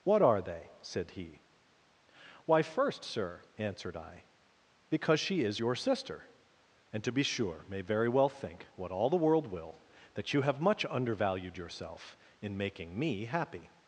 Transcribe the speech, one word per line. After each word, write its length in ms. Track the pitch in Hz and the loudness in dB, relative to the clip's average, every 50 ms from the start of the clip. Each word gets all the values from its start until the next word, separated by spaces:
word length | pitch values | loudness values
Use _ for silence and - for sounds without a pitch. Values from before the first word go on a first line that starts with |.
| _ | _
What 180 | 185 208 214 | 4 6 8
are 200 | 180 131 110 98 | 8 8 6 6
they? 280 | 90 92 85 80 78 - - - | 2 -4 -8 -8 -10 -14 -20 -18
said 300 | - - - 101 87 - | -16 -6 -4 -4 -4 -4
he. 300 | - 95 87 82 76 - _ _ _ _ _ _ _ _ _ _ _ _ _ _ _ - - - - - - | -8 -12 -12 -12 -14 -20 _ _ _ _ _ _ _ _ _ _ _ _ _ _ _ -20 -20 -20 -20 -12 2
Why, 160 | - 160 160 | 4 6 6
first, 420 | 156 - - 254 285 269 - - - | 6 2 0 0 0 0 0 -4 -10
sir, 380 | - - 120 98 87 87 87 - - _ | -6 -4 -4 -4 -4 -6 -12 -18 -20 _
answered 380 | - 110 104 92 - - 92 82 | -4 -4 -4 -4 -6 -10 -10 -8
I, 280 | 85 80 82 85 87 - _ _ _ _ _ _ _ _ _ _ _ _ _ | -10 -12 -12 -16 -18 -20 _ _ _ _ _ _ _ _ _ _ _ _ _
because 300 | 160 156 - - 160 156 | -2 0 4 2 2 2
she 220 | - - 196 175 | 2 0 0 2
is 200 | 123 101 104 104 | 2 0 0 0
your 160 | 113 117 127 | 0 0 0
sister; 540 | - - 262 269 - - - 82 73 - - - _ _ _ _ _ _ _ _ _ _ _ - | 0 0 0 0 0 -2 -10 -12 -12 -14 -20 -20 _ _ _ _ _ _ _ _ _ _ _ -8
and, 100 | 110 104 | -2 -2
to 80 | 127 | 0
be 120 | 117 135 143 | 2 2 0
sure, 420 | - - - 117 90 80 78 - - | 0 0 0 -2 -2 -2 -8 -10 -8
may 120 | 98 98 | -8 -8
very 280 | 92 90 107 107 117 120 | -2 0 2 2 2 4
well 200 | 120 135 135 139 | 6 4 4 4
think, 380 | - - - 87 82 85 - - _ | 2 -6 -10 -10 -10 -14 -18 -18 _
what 160 | - 92 85 | -8 -8 -6
all 180 | 92 92 110 135 | 0 0 2 2
the 80 | 170 | 4
world 300 | 180 160 156 160 160 147 | 4 6 6 4 4 2
will, 340 | 113 92 85 80 80 - - - - - - - - _ | -2 -8 -8 -8 -10 -14 -18 -20 -20 -20 -20 -20 -10 _
that 180 | - - - - | -8 -4 0 2
you 80 | 147 | 2
have 200 | 131 147 135 135 | 4 2 0 2
much 240 | 160 196 214 - - - | 2 2 2 2 -2 -2
undervalued 680 | 151 127 127 120 113 92 107 98 95 92 92 92 87 | -2 0 0 0 0 2 2 0 0 -2 -4 -8 -10
yourself 600 | 92 87 85 - - 92 80 85 82 - - - _ - - - _ | -10 -12 -12 -10 -10 -10 -12 -12 -14 -16 -20 -20 _ -20 -20 -18 _
in 160 | 107 104 98 | -8 -8 -4
making 400 | 98 98 98 - - 85 82 87 | -2 -4 -4 -4 -8 -12 -8 -4
me 280 | 104 151 165 113 95 110 | -4 -2 -2 -2 -4 -4
happy. 440 | 113 135 170 151 - - 87 82 - - _ _ | -4 -2 -4 -4 -4 -8 -16 -16 -18 -20 _ _